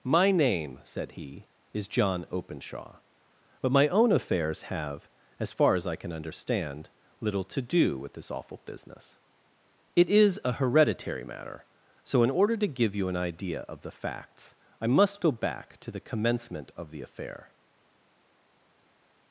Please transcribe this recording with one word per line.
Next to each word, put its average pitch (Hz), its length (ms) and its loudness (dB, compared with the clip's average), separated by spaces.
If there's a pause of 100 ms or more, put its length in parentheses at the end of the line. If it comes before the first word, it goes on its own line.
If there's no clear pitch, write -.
"My 175 280 4
name," 90 520 2
said - 300 -6
he, 73 360 -12 (260)
"is 104 160 -4
John 95 400 2
Openshaw, - 720 -8 (640)
but 131 100 2
my 139 160 6
own 214 240 4
affairs 82 580 0
have, 76 400 -6 (300)
as 107 120 -4
far 135 220 2
as 90 140 -2
I 82 80 -2
can 85 180 -8
understand, 78 760 -4 (300)
little 98 260 -2
to - 180 -4
do 123 340 2
with 69 160 -10
this - 160 -12
awful - 320 -8
business. - 560 -16 (760)
It 175 120 6
is 208 360 6
a 123 100 0
hereditary 120 680 2
matter; 52 440 -10 (380)
so 123 200 4
in 123 60 6
order 202 280 2
to 202 100 0
give 117 260 0
you 98 140 0
an 90 80 0
idea 87 540 -4
of 80 120 -12
the 76 100 -10
facts, - 600 -10 (280)
I 113 60 -2
must 170 340 2
go 160 100 2
back 80 480 -8
to - 120 -10
the 98 120 -10
commencement 110 720 -4
of 80 160 -12
the 76 100 -10
affair. 55 540 -12 (1700)